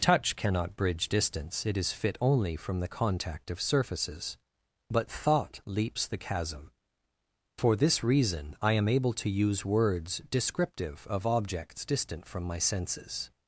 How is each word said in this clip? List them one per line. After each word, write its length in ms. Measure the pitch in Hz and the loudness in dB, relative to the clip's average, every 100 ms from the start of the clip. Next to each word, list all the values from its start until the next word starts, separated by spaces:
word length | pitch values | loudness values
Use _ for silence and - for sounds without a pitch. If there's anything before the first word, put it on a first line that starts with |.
Touch 340 | - - - | 6 4 2
cannot 400 | - 107 92 87 | -2 2 2 0
bridge 340 | - 95 85 - | 0 0 0 0
distance, 540 | 104 - - 78 - | 2 2 -4 -6 -4
it 140 | 110 98 | -2 0
is 140 | - | -2
fit 260 | - 107 - | -2 -2 2
only 340 | 127 139 92 | 2 4 2
from 240 | 80 - 92 | -2 -4 -2
the 80 | 90 | -2
contact 640 | - 113 92 - 78 - | 0 0 0 -2 -6 -8
of 100 | 90 | -6
surfaces, 760 | - 143 123 90 - 78 - - _ _ _ _ _ | 2 2 2 -4 -6 -6 -12 -14 _ _ _ _ _
but 220 | 113 113 | 0 0
thought 480 | - - 151 101 - | -2 4 4 2 -12
leaps 420 | - 101 110 - - | -6 -2 -2 -4 -6
the 100 | - | -6
chasm. 540 | - 92 82 76 73 _ _ _ _ _ _ _ _ - | -4 -2 -2 -6 -14 _ _ _ _ _ _ _ _ 0
For 180 | 123 | 2
this 260 | 107 156 - | 4 4 2
reason 540 | 117 139 113 82 76 - | 2 4 2 -2 -8 0
I 120 | 107 | 2
am 140 | 110 104 | 4 4
able 240 | 131 127 | 2 0
to 140 | 113 107 | -2 -2
use 360 | 98 104 98 | 2 2 0
words 560 | 98 107 110 90 82 - - | 0 2 2 0 -4 -10 -4
descriptive 760 | 127 - - 175 - 82 73 - | -2 -2 -2 -4 -2 -6 -8 -6
of 180 | 101 113 | -2 0
objects 580 | 117 101 90 - - | 0 0 -6 -6 -12
distant 420 | - 139 - 73 - | -4 -4 -4 -8 -8
from 180 | 92 | -6
my 140 | 87 85 | -4 -2
senses. 720 | - 98 87 - - - - _ | -2 -2 -4 -6 -8 -10 -10 _